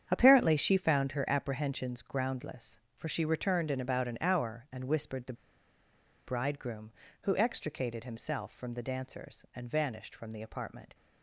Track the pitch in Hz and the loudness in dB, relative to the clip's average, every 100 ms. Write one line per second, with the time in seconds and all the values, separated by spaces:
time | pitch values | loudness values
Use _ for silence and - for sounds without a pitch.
0 | _ - 254 269 165 156 - 190 - 143 | _ 6 10 10 6 4 4 4 4 2
1 | 139 143 - 139 139 127 147 135 127 123 | 2 -2 0 0 0 -2 -2 -2 -4 -6
2 | - 135 131 131 - 120 - - _ _ | -4 -2 -2 -4 -6 -6 -6 -6 _ _
3 | 160 - 156 160 202 180 160 131 127 127 | -4 -2 0 0 2 0 0 -2 0 0
4 | 123 117 180 180 117 110 - 131 127 151 | 0 -2 0 2 0 -6 -10 -8 0 0
5 | - 131 123 117 _ _ _ _ _ _ | 0 -6 -6 -12 _ _ _ _ _ _
6 | _ _ - 123 135 143 123 107 110 - | _ _ -4 -2 0 -2 -6 -6 -10 -18
7 | - _ - - 233 - 156 - 123 113 | -20 _ 0 2 2 0 -6 -2 -4 -2
8 | 120 113 - 135 104 - 123 120 120 131 | -8 -6 -4 -4 -4 -8 -6 -4 -4 -4
9 | 127 - - - - 123 120 151 143 107 | -4 -10 -8 -10 -10 -10 -2 0 0 -4
10 | - - 110 110 110 - 110 - - - | -12 -12 -10 -8 -8 -6 -8 -10 -16 -20
11 | _ _ | _ _